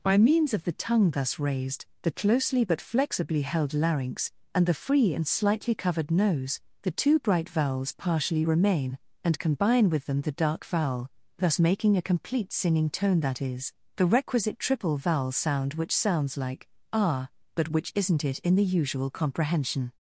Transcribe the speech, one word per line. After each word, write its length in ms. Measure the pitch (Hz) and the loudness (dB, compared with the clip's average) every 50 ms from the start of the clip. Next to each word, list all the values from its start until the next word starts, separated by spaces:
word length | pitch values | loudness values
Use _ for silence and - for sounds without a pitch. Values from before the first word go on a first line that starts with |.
| _ | _
By 140 | 196 196 | 4 4
means 380 | 202 214 254 320 330 311 277 - | 6 6 6 6 4 2 0 -2
of 80 | 175 - | -2 -2
the 80 | 180 | -4
tongue 400 | - - - - 233 226 208 175 | -6 -6 -4 0 2 2 2 2
thus 260 | 135 147 135 - - | 2 0 -2 -4 -4
raised, 480 | - 143 143 139 131 131 131 131 - - _ - _ | -2 -2 -2 -2 -2 -4 -6 -8 -10 -12 _ -20 _
the 80 | - 170 | -4 -4
closely 560 | - - - 202 226 262 262 - 262 254 233 | -4 0 0 2 2 2 0 0 0 0 2
but 160 | - 170 - | 2 0 -2
flexibly 640 | - - - 240 285 - - - 165 151 160 151 139 | -2 -2 -2 -2 0 0 -2 -6 -4 -2 -2 -2 -2
held 280 | 139 - 165 151 139 | 0 0 -2 -2 0
larynx, 600 | 147 147 156 165 160 139 131 127 - - - - - - - _ _ | 0 0 0 0 0 -2 -2 -4 -6 -6 -8 -10 -10 -16 -20 _ _
and 100 | 180 180 | 2 2
the 80 | 170 165 | 2 2
free 400 | - - - 277 285 247 185 151 | -2 0 0 2 2 4 2 2
and 140 | 160 160 | 0 -2
slightly 480 | - - - 208 202 214 208 - 240 220 | -2 -2 0 0 0 0 0 -2 -4 -4
covered 340 | - - 185 160 165 151 151 | 0 -2 -2 -2 -2 -2 0
nose, 500 | 160 180 208 208 170 135 131 135 - - - - - _ | 0 2 2 2 0 0 -2 -6 -8 -10 -12 -20 -20 _
the 80 | - 196 | -6 -6
two 300 | - - - 285 311 311 | -4 0 2 2 2 2
bright 280 | - 220 185 170 160 | 2 2 0 0 0
vowels 440 | - - 160 147 139 131 131 135 - | -2 -2 -2 0 0 -2 -2 -4 -6
partially 520 | - - - 180 165 156 - - 170 156 | -8 -6 -2 0 0 0 0 0 0 0
remain, 560 | 160 165 160 165 190 208 190 147 131 127 131 - - - - _ - | 2 2 2 2 4 2 2 0 -2 -4 -6 -8 -14 -20 -20 _ 0
and 120 | 170 160 | 0 0
combine 520 | - - 160 147 - 196 220 247 254 220 175 | 0 0 -2 0 2 2 2 4 4 4 2
with 160 | 160 147 - | 2 0 -2
them 160 | - 139 139 | -2 -2 -2
the 100 | 139 156 | -2 -2
dark 320 | 147 - 165 151 156 - - | -2 0 0 0 0 -2 -6
vowel, 480 | - - 165 156 139 127 123 120 - _ - - _ _ - | -4 -2 0 0 0 -2 -4 -6 -10 _ -20 -20 _ _ -2
thus 200 | 190 165 - - | 0 0 2 2
making 380 | 165 165 190 - - 208 202 | 2 2 2 2 2 2 2
a 120 | 185 - - | 2 2 0
complete 440 | 180 170 - - 254 262 190 - - | -2 -2 -2 -4 -4 -4 -4 -4 -8
singing 360 | - - 175 160 160 156 156 | -4 0 0 2 2 0 0
tone 300 | - - 202 196 185 170 | -2 -2 0 0 2 2
that 220 | 151 135 131 - | 0 0 -2 -4
is, 320 | 135 131 127 127 131 - _ _ _ - _ | -4 -6 -6 -6 -10 -12 _ _ _ -20 _
the 80 | - 185 | 0 2
requisite 520 | 170 208 269 - - - 240 - 220 - | 2 2 2 0 0 -2 -2 0 -2 -6
triple 380 | _ - - 269 - - 165 151 | _ -2 -2 -2 -2 0 -2 -2
vowel 380 | 139 - 175 165 143 131 131 131 | 0 0 0 0 0 0 -2 -4
sound 400 | - - 156 143 139 135 139 143 | -2 -2 -2 0 0 -2 -2 -4
which 220 | 156 160 - - | -4 -4 -4 -4
sounds 420 | - - 214 180 156 143 135 - | -2 0 0 0 0 -2 -2 -4
like 320 | 139 131 127 131 - - _ - - - _ - | -4 -4 -4 -6 -8 -12 _ -20 -20 -14 _ -2
ah 340 | 220 208 175 143 131 131 - _ - - _ _ | 0 0 0 0 -2 -4 -8 _ -20 -20 _ _
but 120 | - 156 | -2 -2
which 240 | 165 151 160 - - - | 0 0 -2 -2 -2 -4
isn't 300 | 208 185 - 170 147 - | -2 0 0 0 0 0
it 160 | 139 135 - | -2 -4 -2
in 160 | - 175 185 | 0 2 4
the 80 | 196 208 | 4 2
usual 460 | 185 190 175 147 131 - 131 135 135 | 2 2 0 0 0 -2 -2 -4 -4
comprehension. 840 | - - 165 143 - - 156 147 170 160 135 - - 139 127 120 _ _ _ _ | -2 -2 -4 -2 0 -2 -2 0 0 -2 -2 -2 -4 -4 -4 -6 _ _ _ _